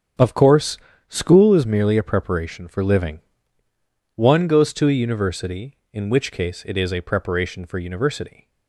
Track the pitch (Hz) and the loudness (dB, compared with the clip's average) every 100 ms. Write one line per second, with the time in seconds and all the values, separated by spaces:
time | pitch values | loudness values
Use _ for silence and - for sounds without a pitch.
0 | _ - 123 - 139 151 - - _ _ | _ 0 0 4 4 4 0 -12 _ _
1 | _ - - 180 214 185 113 104 104 107 | _ -10 4 6 8 4 2 0 2 0
2 | - 101 - 87 82 - 87 - 95 98 | 0 -4 -2 -4 -4 -12 -10 -4 0 0
3 | 85 76 _ _ _ _ _ _ _ _ | 0 -10 _ _ _ _ _ _ _ _
4 | _ - 117 160 175 151 151 - 147 135 | _ 0 4 4 2 2 2 0 -2 0
5 | 117 110 98 - 92 90 127 _ _ 107 | -4 -2 -4 -4 -10 -10 -14 _ _ -8
6 | 101 127 - - 87 85 - 95 92 90 | -2 -2 -4 -6 -8 -8 -8 -4 -4 -6
7 | - 101 - 90 90 - 90 92 87 92 | -4 -6 -2 -4 -4 -8 -10 -10 -8 -4
8 | 139 - 87 _ _ _ | -4 -4 -14 _ _ _